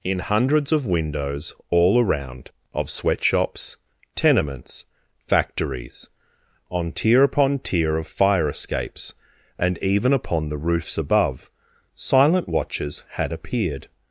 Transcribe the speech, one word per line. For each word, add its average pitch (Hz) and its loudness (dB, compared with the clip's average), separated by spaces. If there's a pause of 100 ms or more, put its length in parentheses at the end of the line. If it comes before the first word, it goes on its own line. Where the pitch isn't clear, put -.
In 95 0
hundreds 131 0
of 147 0
windows 73 -2 (160)
all 92 4
around, 69 -4 (240)
of 73 -4
sweatshops, - -2 (380)
tenements, 80 0 (340)
factories, 69 -2 (640)
on 87 -2
tier 117 4
upon 139 2
tier 80 0
of 80 -4
fire 98 2
escapes - -6 (460)
and 90 0
even 101 2
upon 80 -2
the 76 -4
roofs 82 -2
above, 78 0 (420)
silent 143 2
watchers 73 -4
had 80 -4
appeared. 82 -4 (200)